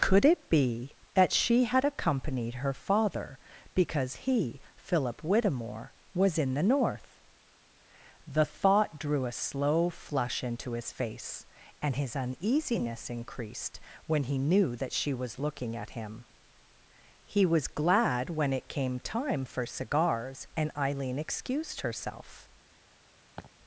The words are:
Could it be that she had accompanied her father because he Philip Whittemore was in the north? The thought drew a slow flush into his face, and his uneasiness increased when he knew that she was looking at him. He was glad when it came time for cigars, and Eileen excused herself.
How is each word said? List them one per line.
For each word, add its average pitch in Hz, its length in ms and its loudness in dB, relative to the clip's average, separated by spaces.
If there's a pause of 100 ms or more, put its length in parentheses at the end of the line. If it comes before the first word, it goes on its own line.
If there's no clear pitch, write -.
Could 196 240 6
it 320 240 6
be 127 460 2 (180)
that 190 180 6
she 240 340 4
had 254 200 2
accompanied 131 680 0
her 135 180 -2
father 185 640 0 (380)
because 147 520 0
he 170 320 2 (160)
Philip 135 480 -2
Whittemore 127 680 0 (220)
was 175 240 4
in 131 160 0
the 147 80 2
north? 202 560 0 (1080)
The 151 160 2
thought 196 560 2
drew 143 260 0
a 120 60 -2
slow 151 600 0
flush - 520 -4
into 120 300 -4
his 117 180 -6
face, - 540 -8 (380)
and 139 120 0
his 131 200 -2
uneasiness 135 960 -2
increased - 680 -8 (280)
when 151 160 2
he 131 160 0
knew 151 360 2
that 127 160 -6
she - 220 -2
was 123 260 -6
looking 127 360 -4
at 110 160 -8
him. 113 340 -10 (1000)
He 202 220 2
was 160 220 2
glad 156 640 0
when 151 220 0
it 131 140 -4
came 127 320 -2
time 214 460 -4
for 123 220 -6
cigars, 135 800 -4 (100)
and 156 180 -2
Eileen 139 440 -2
excused - 600 -4
herself. - 720 -8 (1160)